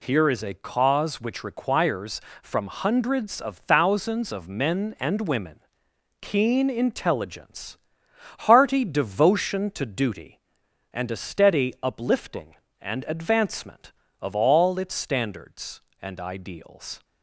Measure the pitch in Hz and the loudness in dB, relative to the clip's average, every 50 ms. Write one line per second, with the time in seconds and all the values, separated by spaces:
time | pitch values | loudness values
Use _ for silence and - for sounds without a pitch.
0 | - - 131 151 156 151 127 104 113 101 95 _ - - - 123 127 135 139 147 | -2 0 2 2 4 2 0 -2 -4 -8 -10 _ -12 -6 0 2 4 4 4 2
1 | 156 160 - - 117 117 107 - - 104 - - - - 135 151 175 156 107 92 | 0 -2 -6 -6 -8 -8 -8 -8 -10 -10 -10 -8 -2 0 2 2 2 2 0 -2
2 | 101 110 - - - - - - _ - - 117 104 98 - - - 202 233 254 | -6 -10 -12 -12 -14 -18 -20 -20 _ -2 -2 -2 -2 -2 -8 -2 0 0 2 2
3 | 220 247 269 269 214 202 - - - 110 98 - _ - 147 151 165 190 202 202 | 0 0 -2 -2 -4 -6 -10 -10 -10 -10 -10 -12 _ 4 4 6 6 4 2 0
4 | - 226 220 233 233 - 110 95 82 87 98 107 135 156 175 190 202 214 - - | -2 -4 -4 -4 -4 -6 -6 -8 -8 -8 -4 -2 0 0 0 -2 -4 -6 -6 -4
5 | 123 143 190 208 220 170 139 113 95 82 76 _ _ _ _ _ _ _ _ _ | -2 -2 -2 -2 -2 -2 -2 -2 -4 -6 -14 _ _ _ _ _ _ _ _ _
6 | _ _ _ _ - - - 202 214 226 247 262 269 269 247 226 254 247 - - | _ _ _ _ -12 -2 0 2 2 2 2 2 0 0 0 0 -2 -2 -2 -2
7 | - 190 147 117 101 92 - 87 67 _ _ - - - - _ _ _ _ _ | 0 0 0 0 -2 -6 -8 -16 -18 _ _ -18 -18 -18 -18 _ _ _ _ _
8 | _ _ _ _ - - - - - - 226 254 277 - 269 269 254 185 131 147 | _ _ _ _ -20 -20 -18 -4 6 8 8 8 8 6 2 0 0 0 0 0
9 | 131 104 95 98 151 175 214 190 - - - 190 202 208 - - 139 113 98 110 | 0 0 4 6 6 6 6 4 -2 -4 -4 -2 -4 -4 -4 -6 -6 -6 -2 0
10 | 139 127 104 87 80 80 _ _ _ _ _ _ _ _ _ _ _ _ - 117 | 0 0 0 -6 -12 -18 _ _ _ _ _ _ _ _ _ _ _ _ -6 -6
11 | 123 110 117 - - - - - 202 202 175 147 127 127 - _ - 131 - - | -4 -4 -4 -8 -8 -8 2 4 4 6 6 4 0 0 -4 _ -4 -4 -4 -4
12 | 117 151 240 - - - - 95 78 78 - _ _ _ _ _ - 95 110 127 | 0 0 0 0 0 -10 -12 -12 -12 -12 -20 _ _ _ _ _ -8 -6 -6 -6
13 | - - 165 165 165 - 220 226 220 - - - - 98 - _ - - _ _ | -4 -6 -6 -6 0 0 2 2 2 0 -4 -10 -12 -14 -18 _ -20 -20 _ _
14 | _ _ _ _ - 98 92 104 110 127 143 165 175 185 185 185 185 185 - - | _ _ _ _ -8 -4 0 2 4 6 6 6 4 2 0 -4 -6 -6 -8 -10
15 | - - 143 127 117 104 90 87 76 - _ - - - - - _ _ _ _ | -4 -2 -2 -2 -2 -4 -6 -12 -16 -18 _ -16 -14 -14 -16 -18 _ _ _ _
16 | - 98 95 87 90 90 92 95 90 98 87 80 - - - - - - - - | -10 -10 -8 -8 -8 -8 -8 -8 -10 -10 -12 -12 -12 -18 -20 -18 -14 -14 -14 -16
17 | _ _ _ _ | _ _ _ _